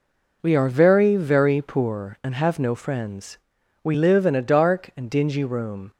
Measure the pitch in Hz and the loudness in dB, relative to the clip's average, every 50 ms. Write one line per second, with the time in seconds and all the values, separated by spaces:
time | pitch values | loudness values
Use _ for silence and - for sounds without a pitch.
0 | _ _ _ _ _ _ _ _ - 165 160 143 131 135 123 139 165 180 190 202 | _ _ _ _ _ _ _ _ -2 0 2 2 0 0 4 4 6 6 6 6
1 | 208 208 202 196 170 139 143 139 143 143 139 143 143 - - 139 123 113 107 104 | 4 2 2 0 0 2 2 4 4 2 2 0 -4 -4 -4 -2 -2 -2 -4 -8
2 | 101 98 104 _ - 131 127 127 156 170 170 - 135 120 120 - - - 139 123 | -10 -12 -14 _ -10 -8 -4 -2 -2 -2 0 0 -2 -2 -4 -4 -6 -8 -6 -6
3 | 113 104 101 98 - - - _ _ _ _ _ _ _ _ _ _ 156 156 147 | -6 -8 -10 -14 -16 -18 -20 _ _ _ _ _ _ _ _ _ _ -4 -2 2
4 | 156 175 190 196 185 175 139 131 123 113 147 147 160 175 185 180 - - _ - | 2 4 4 4 2 2 0 0 0 2 2 2 4 2 0 -2 -6 -18 _ -12
5 | 123 113 143 143 143 151 135 143 139 123 123 120 113 107 104 98 95 101 _ | -10 -4 -2 -2 -2 -2 -2 -4 -4 -4 -6 -6 -6 -8 -10 -12 -14 -16 _